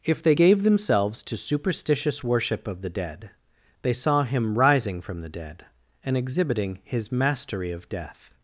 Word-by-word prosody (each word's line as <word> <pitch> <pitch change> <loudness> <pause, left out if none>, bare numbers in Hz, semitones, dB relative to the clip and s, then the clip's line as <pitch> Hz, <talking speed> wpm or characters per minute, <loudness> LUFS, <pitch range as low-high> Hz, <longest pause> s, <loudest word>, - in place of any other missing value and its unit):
If 160 -1 -1
they 155 -2 +6
gave 175 +6 +6
themselves 200 - +2
to - - -4
superstitious 150 - -1
worship 120 -4 -1
of 95 -3 -7
the 95 - -5
dead, 85 -3 -8 0.5
they 125 - +1
saw 145 +4 +2
Him 120 -4 -1
rising 125 -10 +4
from 85 -1 -9
the 80 - -10
dead, 80 0 -13 0.4
and 130 0 0
exhibiting 125 - -2
His 115 -2 -5
mastery 125 -9 -1
of 85 0 -10
death. - - -10
120 Hz, 165 wpm, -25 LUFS, 95-145 Hz, 0.5 s, they